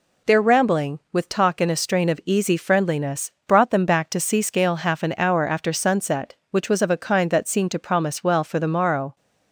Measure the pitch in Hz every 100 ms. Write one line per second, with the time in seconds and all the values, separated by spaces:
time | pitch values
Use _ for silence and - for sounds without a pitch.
0 | _ _ - 214 220 247 240 160 143 147
1 | _ 180 - - 185 - 175 160 - 185
2 | 170 156 - 196 196 170 - 190 185 151
3 | 143 139 - _ - 196 240 202 185 165
4 | 156 180 - 214 208 185 180 165 175 160
5 | 160 - 185 175 151 156 170 156 185 196
6 | - 139 - - _ 196 - 202 190 175
7 | - 196 175 170 - 208 185 170 - 175
8 | 156 - 180 170 156 165 160 170 180 147
9 | 139 _ _ _ _